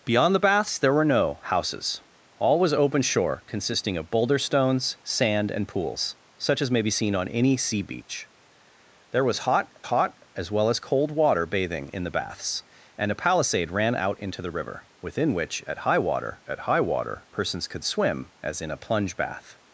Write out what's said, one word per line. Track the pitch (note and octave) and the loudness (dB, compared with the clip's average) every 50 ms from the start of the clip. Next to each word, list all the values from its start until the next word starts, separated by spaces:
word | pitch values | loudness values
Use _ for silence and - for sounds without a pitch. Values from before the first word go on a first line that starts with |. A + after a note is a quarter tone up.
| _ | _
Beyond | - A#2 A#2 C#3+ F3 G3 | 4 4 4 6 6 4
the | F#3 | 4
baths | G3 G3 G3 G#3 G#3+ - - - | 4 4 4 2 0 -2 -2 2
there | - C3+ C#3 | 2 4 4
were | D3+ D#3 | 4 4
no | D3+ C3+ A2 F2+ D2+ C#2+ - | 6 4 4 4 2 0 -6
houses, | - - F#2+ F2 E2+ - - - - - - - - _ _ _ _ _ _ | -4 0 0 0 0 -2 -6 -6 -6 -8 -8 -8 -12 _ _ _ _ _ _
all | - G#2+ A2+ C#3+ | 0 2 2 4
was | E3+ F#3 D#3+ | 4 4 2
open | D3 - C#3+ C#3+ C#3+ C#3+ | 4 4 2 4 4 2
shore | B2+ - - A2+ F2+ D#2 C2+ - - | 0 2 2 2 2 2 0 -4 -6
consisting | - - G#2 - - A#2 - - G#2+ F#2 | -8 -8 -6 -4 -2 -4 -2 -2 -2 -2
of | E2 D#2+ - | -2 -4 0
boulder | - A2+ A#2 A#2+ C#3+ | 0 0 2 4 2
stones, | C3+ - - D3 C#3 C3 C3 C3 C3 B2+ - - - _ | 0 0 0 2 2 4 4 2 0 0 -4 -6 -8 _
sand, | - - - B2+ A2 G#2 G#2 G#2 G2+ | -6 0 2 2 4 4 2 2 0
and | - G#2 G2+ | -2 -2 -4
pools, | - - G2 E2+ C2+ A1+ - - - - _ _ _ _ | -2 -2 -2 -2 -2 -2 -4 -6 -6 -6 _ _ _ _
such | _ - - C#3+ - | _ 0 0 0 0
as | D3 A#2+ | 2 2
may | B2 A#2 | 2 2
be | G#2 G#2+ | 2 0
seen | - - A2+ G#2 G2+ | 0 0 0 0 0
on | F#2 F#2 | 0 -2
any | - - A#2 B2 C3+ C3+ | -2 0 2 4 4 2
sea | A#2+ - - - G2+ | 2 0 -2 -2 -2
beach. | F2+ - B1+ B1 - - - - - - _ _ _ _ _ _ _ - _ _ - - - - _ _ | -4 -4 -10 -12 -10 -12 -12 -12 -12 -16 _ _ _ _ _ _ _ -20 _ _ -20 -20 -20 -20 _ _
There | - B2 C3+ | 0 2 2
was | B2 G#2+ - | 2 0 0
hot | - B2+ C3+ F#3 - - _ - - | 2 2 2 2 2 -2 _ -18 -4
hot | - A#2+ C3 B2 - - _ - _ _ | 0 2 2 2 0 -4 _ -20 _ _
as | - F2+ F2 | -8 -6 -2
well | G#2 G#2 G#2+ A2+ | 0 2 2 2
as | A#2 - | 2 0
cold | - - C#3+ C3+ D3 D3 | -2 0 0 0 2 0
water | D3+ D3+ D#3 D3 A2 E2+ E2+ | 2 2 4 4 4 2 2
bathing | E2 G2+ F#2+ F#2 E2+ E2+ D2+ C#2 - | 0 0 -2 0 0 -2 -6 -6 -6
in | - F#2+ F2+ | -6 -6 -6
the | E2 | -2
baths, | D#2 D#2+ A#1+ G#1+ - - - - - - - _ - - - - _ | -2 -4 -4 -4 -12 -10 -8 -6 -6 -8 -10 _ -20 -20 -20 -20 _
and | - G#2 G#2 | -4 -2 -2
a | G2+ | -2
palisade | - - F3 F#3 F3 C3+ - - F#2+ E2+ D2+ | 0 2 2 2 2 2 0 0 -2 -2 0
ran | F2 G2+ G#2+ A#2 B2 | 0 0 0 0 0
out | - F#2 G2 - - | 0 -2 -2 -4 -4
into | - G2 F2 - | -8 -8 -8 -6
the | F2+ F2 | -8 -6
river, | D#2+ E2 D2+ - - - - _ _ _ | -6 -6 -6 -6 -10 -14 -18 _ _ _
within | - E2+ - B2 D3+ D#3+ G#2 | -12 -8 -2 0 0 0 0
which, | E2+ D#2 - - - - | 0 -2 -4 -6 -10 -6
at | - D2 - | -8 -8 -4
high | - B2+ D#3+ | -2 0 0
water | F3 G#2+ D#2+ C#2 B1+ A#1 A1+ - - _ | 2 0 0 -2 -2 -4 -6 -10 -12 _
at | - - - | -10 -10 -6
high | - - C3+ E3+ | -2 -2 0 0
water, | C#3 E2+ D2 A#1+ A#1+ A1+ G#1 - - _ | 0 0 0 -2 -2 -4 -8 -12 -14 _
persons | - - G2 - - E2+ - | -6 -6 -4 -4 -4 -6 -8
could | - - - - | -8 -10 -8 -6
swim, | - - G#3 G3+ C3 D#2+ C2 C2 - _ _ | -4 -2 0 0 0 0 -2 -8 -12 _ _
as | - D2+ D#2 - | -8 -8 -6 -6
in | E2+ D#2 | -8 -8
a | D2 | -8
plunge | - - - A2+ G#2 G2+ F2+ - | -10 -4 -2 0 0 0 -2 -2
bath. | - C#2+ C2+ C2 - - - - - _ _ | -4 -6 -6 -6 -12 -16 -20 -20 -20 _ _